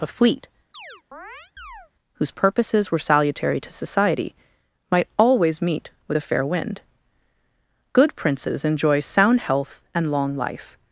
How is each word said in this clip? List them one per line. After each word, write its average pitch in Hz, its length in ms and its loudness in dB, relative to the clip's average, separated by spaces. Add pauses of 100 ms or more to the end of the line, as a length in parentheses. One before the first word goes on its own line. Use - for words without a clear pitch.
A 156 60 -4
fleet, - 400 2 (1700)
whose - 180 -4
purposes 208 580 0
were 165 80 0
salutary 147 640 0
to - 100 -14
society, 170 640 -2 (560)
might 180 260 2
always 208 460 4
meet 175 280 -4 (180)
with 151 100 -2
a 151 60 0
fair 139 240 -2
wind. 165 340 -6 (1120)
Good 285 240 4
princes 147 480 -4
enjoy 151 380 2
sound 220 400 2
health - 400 -4 (120)
and 160 160 0
long 139 280 -2
life. - 400 -8 (140)